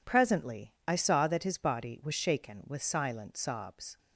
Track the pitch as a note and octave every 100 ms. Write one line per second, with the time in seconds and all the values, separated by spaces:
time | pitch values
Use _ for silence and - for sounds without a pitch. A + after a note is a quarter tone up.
0 | - B3 B3+ F#3 B2 G#2+ G#2+ _ - F3
1 | - D3+ D#3 E3 F#3+ F3+ D#3 A#2 A#2+ A#2+
2 | D3 - - D3 - G#2 - C#3+ - E3
3 | C#3 A2+ G2 - - A#2 F#2 - - -
4 | _